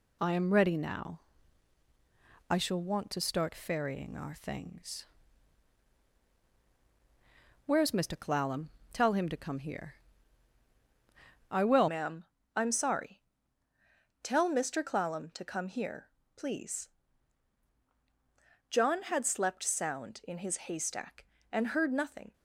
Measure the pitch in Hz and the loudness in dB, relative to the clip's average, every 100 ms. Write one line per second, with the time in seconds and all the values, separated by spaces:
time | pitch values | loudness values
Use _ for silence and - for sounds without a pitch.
0 | _ _ 175 180 180 202 185 160 156 - | _ _ 0 2 6 6 6 2 -2 -6
1 | - 165 _ _ _ _ _ _ _ _ | -8 -12 _ _ _ _ _ _ _ _
2 | _ _ - - _ 180 - 180 175 208 | _ _ -20 -20 _ 0 0 -2 0 -4
3 | - 180 - 180 160 - - 160 143 135 | -4 -4 -2 0 -2 -4 -4 -2 -2 -6
4 | - - 151 156 - 139 - 175 - - | -8 -8 -10 -10 -8 -8 -10 -14 -12 -12
5 | - _ _ _ _ _ _ _ _ _ | -14 _ _ _ _ _ _ _ _ _
6 | _ _ _ _ _ _ _ _ _ _ | _ _ _ _ _ _ _ _ _ _
7 | _ _ _ - - _ - 302 302 196 | _ _ _ -20 -20 _ 2 4 6 2
8 | 160 - - 143 139 135 156 - - - | 0 -4 0 0 2 -2 -6 -16 -14 2
9 | 233 202 175 160 170 135 147 - 147 - | 4 4 -2 -4 -6 -6 -6 -10 -12 -18
10 | _ _ _ _ _ _ _ _ _ _ | _ _ _ _ _ _ _ _ _ _
11 | _ - - - _ 190 208 262 175 160 | _ -20 -20 -20 _ 2 6 8 6 4
12 | 156 165 - _ _ - 226 233 277 202 | -4 -6 -16 _ _ 0 2 2 2 0
13 | - - _ _ _ _ _ _ _ _ | -2 -18 _ _ _ _ _ _ _ _
14 | _ _ - 269 349 269 262 320 302 214 | _ _ 0 2 4 2 0 -2 0 0
15 | 170 160 160 - 185 190 185 247 214 - | 0 -4 -8 -12 -6 -4 -4 -4 -4 -6
16 | - _ _ - 285 208 - - - _ | -14 _ _ -8 -6 -6 -6 -10 -10 _
17 | _ _ _ _ _ _ _ _ _ _ | _ _ _ _ _ _ _ _ _ _
18 | _ _ _ _ _ _ _ 240 240 349 | _ _ _ _ _ _ _ 4 4 2
19 | 403 311 240 - 185 - - - 160 135 | 0 0 0 0 -2 0 -4 -2 -2 -4
20 | 113 - - 175 190 175 - 165 - - | -10 -14 -10 -6 -6 -6 -6 -6 -4 -6
21 | - - - _ _ 220 233 302 320 262 | -12 -18 -20 _ _ -2 0 0 0 0
22 | - - - _ | -4 -8 -18 _